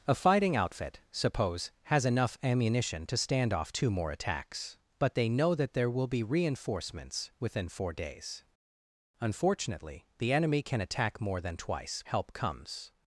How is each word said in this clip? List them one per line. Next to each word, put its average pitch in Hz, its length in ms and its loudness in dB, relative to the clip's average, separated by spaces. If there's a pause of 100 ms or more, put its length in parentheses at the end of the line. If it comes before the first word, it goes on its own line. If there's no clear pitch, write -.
"A 135 80 6
fighting 190 400 6
outfit, - 440 0 (120)
suppose, 92 600 0 (120)
has 147 220 2
enough 123 360 2
ammunition 117 640 2
to 123 100 -4
stand 127 380 2
off 80 200 -2
two 127 180 2
more 85 200 0
attacks; - 680 -6 (200)
but 131 180 0
they 117 120 2
know 147 280 4
that 143 180 0
there 123 180 2
will 127 160 0
be 123 160 0
reinforcements 110 1160 -2
within 107 280 -2
four 87 260 -4
days. - 520 -8 (760)
Unfortunately, 104 840 -2 (140)
the 120 120 0
enemy 147 320 2
can 127 160 -2
attack 107 400 -2
more 95 220 -2
than 87 160 -6
twice - 460 -6
help - 320 -4
comes. - 580 -6 (220)